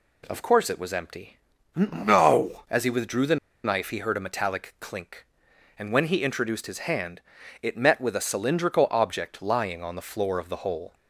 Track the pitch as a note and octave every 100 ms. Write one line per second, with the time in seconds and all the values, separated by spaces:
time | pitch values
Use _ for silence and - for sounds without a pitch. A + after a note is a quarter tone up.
0 | _ _ - G2+ - A#3 - E2 F2+ F#2
1 | E2+ F2+ - _ _ _ _ - G#3 E3
2 | G3+ G3 D#3 B2+ - - _ A#2+ A#2+ A#2+
3 | A2 A#2+ C#3 D#3 _ _ A2 G2 - G#2+
4 | G#2+ G#2 F#2+ - G2+ F#2+ - _ - G2+
5 | F2 - _ _ _ _ _ - G#2 A#2+
6 | D#3+ F#3 C3+ B2 A2+ A2 - F#2+ - D3
7 | F2 F2 _ - - - A#2 A2 C3+ -
8 | B2+ G2 - G#2 A2+ E3+ E3+ E3+ C#3 A#2
9 | G2+ F2+ E2+ - G2 A#2+ G2+ E2+ E2+ F2+
10 | - A2 G2 F#2 E2+ F2 G2 E2 F2+ _